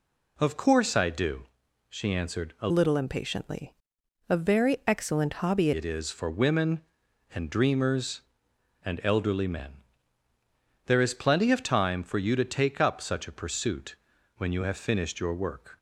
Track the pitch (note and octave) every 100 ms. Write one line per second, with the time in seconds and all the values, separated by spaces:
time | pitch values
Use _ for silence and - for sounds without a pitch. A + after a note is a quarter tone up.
0 | _ _ _ _ D3+ - - C4 G#3+ -
1 | F2+ E2 E2 C2+ - _ _ _ _ -
2 | G#2 F#2 F2 - E2 - G#2 F3 E3 D3
3 | C3 - - - - - C#3+ _ _ _
4 | _ _ _ F3+ F3 G#3+ B3 C#4 - G#3+
5 | - D3+ D3 - F3+ G3 D#3 E2 E2 D#2+
6 | D#2+ - E2+ E2+ C3+ D#3+ D#3+ D#3+ _ _
7 | _ _ _ F#2 D#2+ G#2 C3 C3+ C3 C3
8 | B2 - _ _ _ _ _ _ - F2
9 | G#2 A2 G#2 G2 F#2+ D#2+ C2+ C2+ _ _
10 | _ _ _ _ _ _ _ _ - B2+
11 | B2 - C#3 D#3+ A#3 B3+ - A#2+ F#2 F2+
12 | F2+ G#2 G2 B2 B2 - C#3 - D3 -
13 | - F2 - - E2+ - A#2+ D2 - -
14 | _ _ _ _ F#2 F2+ F#2 F#2+ - G#2
15 | E2 - F2 F2 F#2 D#2 - -